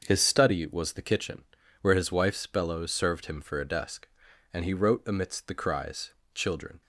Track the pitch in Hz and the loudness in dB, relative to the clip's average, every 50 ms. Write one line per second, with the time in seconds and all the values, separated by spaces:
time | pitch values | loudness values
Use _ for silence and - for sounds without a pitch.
0 | - - 98 98 - - - - 135 123 101 87 80 - - 85 80 - - - | 4 2 4 4 4 4 6 6 6 6 6 2 -2 -4 -4 -4 -4 -4 -6 -10
1 | - - 110 - - - - - - _ _ _ _ _ _ _ - 98 95 92 | -2 0 0 0 0 -8 -12 -14 -16 _ _ _ _ _ _ _ 4 4 4 4
2 | 87 - 90 90 92 98 - - - - - 98 90 82 82 82 85 85 - - | 4 2 2 2 2 2 0 -2 -10 -4 -2 -2 -2 -2 -4 -4 -4 -4 -2 0
3 | 95 87 85 80 - - 82 73 - - 76 71 71 71 87 82 82 - - - | 0 0 0 -2 -6 -10 -10 -10 -8 -6 -6 -6 -4 -2 -4 -4 -4 -6 -12 -16
4 | - _ _ _ _ - - _ _ _ - 87 85 92 95 92 104 104 120 113 | -18 _ _ _ _ -20 -20 _ _ _ -6 -4 -2 -2 0 2 4 4 4 2
5 | _ 110 101 95 92 - - - - - 92 - - - 78 71 - - - - | _ -4 -2 -2 -2 -4 -6 -12 -10 -8 -8 -4 -2 -2 -2 -2 -4 -6 -8 -10
6 | - - _ _ _ _ _ - - 101 85 78 - - - - _ | -12 -12 _ _ _ _ _ -4 -2 -2 -2 -4 -8 -12 -16 -18 _